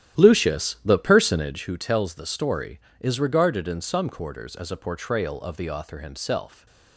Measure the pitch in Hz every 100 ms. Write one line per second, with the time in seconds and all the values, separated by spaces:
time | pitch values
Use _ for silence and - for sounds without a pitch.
0 | _ - 196 226 - 78 - - 98 95
1 | - 208 - 87 73 69 - 90 - 113
2 | 95 - 82 - 147 82 58 - _ _
3 | 127 123 143 160 175 110 87 85 - 180
4 | 175 - 80 65 58 - 85 92 - 87
5 | - 117 82 71 82 80 82 73 - 73
6 | 76 69 - 123 50 - _ _ _